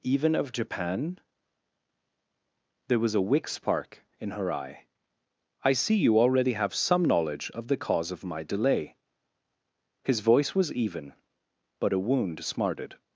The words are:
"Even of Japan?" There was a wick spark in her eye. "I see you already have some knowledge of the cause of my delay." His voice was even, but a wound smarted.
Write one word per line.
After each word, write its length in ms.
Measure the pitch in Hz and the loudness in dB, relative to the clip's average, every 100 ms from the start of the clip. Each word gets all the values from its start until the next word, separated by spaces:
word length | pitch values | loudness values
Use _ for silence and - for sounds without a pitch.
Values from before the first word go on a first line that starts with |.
"Even 320 | 127 135 156 | 0 0 2
of 160 | 156 139 | 0 -2
Japan?" 680 | 123 107 - 87 98 156 180 _ _ _ _ _ _ _ _ _ _ _ _ _ _ _ _ - | -4 -6 -4 -4 -2 -4 -8 _ _ _ _ _ _ _ _ _ _ _ _ _ _ _ _ 0
There 120 | 120 | 2
was 160 | 113 | 2
a 60 | 104 | 0
wick 260 | 95 147 - | 2 0 -2
spark 560 | - - 82 - - _ _ | -6 -2 -2 -4 -20 _ _
in 120 | 101 | -8
her 200 | 107 92 | -4 -4
eye. 340 | 73 67 71 _ _ _ _ _ _ _ _ | -4 -8 -14 _ _ _ _ _ _ _ _
"I 100 | 135 | -2
see 220 | 135 - | 0 0
you 220 | 214 143 110 | 2 4 6
already 360 | 123 131 127 | 4 4 0
have 200 | 104 101 | 0 -4
some 320 | - - 180 | -2 0 2
knowledge 460 | 170 90 80 73 - | 4 4 2 -4 -8
of 160 | - 117 | -10 -4
the 100 | 139 | -4
cause 340 | - 87 82 | 0 -2 -2
of 120 | 90 | -6
my 200 | 92 80 | -6 -6
delay." 520 | 82 104 127 110 76 _ _ _ _ _ _ _ _ _ _ _ | -4 0 2 0 -2 _ _ _ _ _ _ _ _ _ _ _
His 180 | - 113 | -2 2
voice 340 | 104 123 147 | 6 4 4
was 180 | 196 160 | 0 0
even, 400 | 123 107 85 71 - _ _ _ _ _ _ | 0 -2 -4 -10 -18 _ _ _ _ _ _
but 140 | 104 | 0
a 60 | 95 | 0
wound 440 | 101 131 98 80 | 0 0 0 -4
smarted. 520 | - - 101 80 67 - _ | -8 -2 -2 -2 -8 -12 _